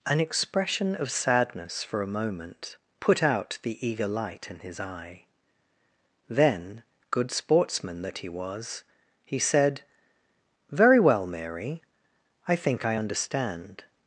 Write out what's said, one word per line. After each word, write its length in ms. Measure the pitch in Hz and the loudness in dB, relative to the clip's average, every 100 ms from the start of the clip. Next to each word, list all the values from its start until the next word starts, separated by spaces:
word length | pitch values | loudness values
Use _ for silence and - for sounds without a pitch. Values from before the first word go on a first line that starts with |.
An 140 | - 147 | 2 0
expression 760 | 160 - - 196 190 - 190 | 2 -2 -2 -2 -2 -2 -2
of 160 | 190 139 | -2 -4
sadness 720 | - - 123 120 - 87 - | -2 2 4 2 -4 -10 -10
for 180 | - 107 | -4 -4
a 60 | 98 | -2
moment 720 | 104 110 90 85 - - - _ _ | -2 -4 -6 -12 -14 -18 -18 _ _
put 220 | - 185 | 2 4
out 380 | 156 113 - - | 4 2 -2 -8
the 240 | 120 110 | -8 -4
eager 220 | 123 110 101 | -6 -2 -2
light 420 | 107 104 - - | -2 -4 -8 -14
in 100 | 87 | -12
his 200 | 92 87 | -12 -8
eye, 460 | 95 90 85 90 _ _ _ _ _ _ _ _ _ _ _ | -8 -8 -12 -18 _ _ _ _ _ _ _ _ _ _ _
then, 560 | 120 151 95 87 113 _ _ _ | 4 4 4 -8 -16 _ _ _
good 200 | 123 123 | -2 -2
sportsman 720 | - - 160 - - 92 85 | -4 4 4 4 -4 -6 -6
that 180 | 90 - | -8 -8
he 100 | 90 | -10
was, 540 | 85 92 104 117 - _ _ _ _ | -8 -8 -8 -10 -14 _ _ _ _
he 140 | _ 131 | _ -4
said, 440 | - 147 143 139 _ _ _ _ _ _ _ _ _ | 2 4 4 0 _ _ _ _ _ _ _ _ _
"Very 280 | 143 233 262 | 4 8 8
well, 280 | 165 107 92 | 8 4 0
Mary. 560 | 85 82 82 117 160 _ _ _ _ _ _ - | -6 -8 -8 -8 -10 _ _ _ _ _ _ -2
I 80 | |
think 320 | 175 147 120 113 | 0 2 0 0
I 100 | |
understand." 920 | 110 110 101 - 135 117 85 87 98 - _ | -2 -2 -4 -4 -2 -2 -6 -10 -18 -20 _